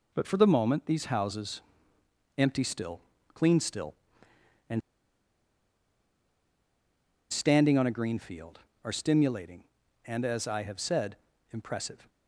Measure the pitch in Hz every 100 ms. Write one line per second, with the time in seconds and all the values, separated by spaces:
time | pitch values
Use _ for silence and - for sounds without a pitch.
0 | _ - - 196 208 139 110 147 - 160
1 | - 113 101 104 104 - _ _ _ _
2 | _ _ _ - 139 135 127 - 90 85
3 | _ _ _ - 165 170 - 104 76 _
4 | _ _ _ _ _ _ _ 113 - _
5 | _ _ _ _ _ _ _ _ _ _
6 | _ _ _ _ _ _ _ _ _ _
7 | _ _ _ - 151 147 147 139 127 113
8 | 113 113 - 85 82 - _ _ 113 -
9 | - 156 143 110 85 87 _ _ _ _
10 | - 117 123 117 117 107 101 101 - 170
11 | 101 - _ _ _ 113 - 107 - -
12 | _ _